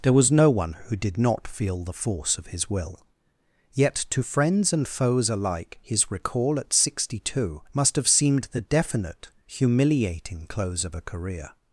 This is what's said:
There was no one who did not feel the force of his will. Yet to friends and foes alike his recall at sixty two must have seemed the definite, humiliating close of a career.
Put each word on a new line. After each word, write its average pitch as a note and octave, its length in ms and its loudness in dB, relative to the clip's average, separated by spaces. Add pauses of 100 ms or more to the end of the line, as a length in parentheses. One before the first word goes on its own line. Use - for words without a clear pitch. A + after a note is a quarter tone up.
There C3 100 4
was C3+ 180 6
no D3+ 180 8
one F2 240 0 (140)
who A2 80 -2
did G2 220 -4
not A#2 300 0
feel F2+ 360 -4
the F2+ 100 -10
force - 440 -4
of E2+ 100 -16
his - 220 -6
will. F#2 360 -6 (680)
Yet C3+ 220 2 (140)
to B2+ 140 0
friends F3+ 500 2
and D#3 140 0
foes B2 420 0
alike G2 520 -4
his - 300 -2
recall B2+ 480 -2
at - 140 -6
sixty - 460 0
two F#2 420 -4 (120)
must C#3 220 0
have C3+ 120 2
seemed C#3 440 4
the A#2+ 100 -4
definite, A2+ 680 -2 (160)
humiliating A#2+ 1000 0
close F#2 380 -4
of E2 100 -8
a E2+ 60 -8
career. F2 500 -8 (220)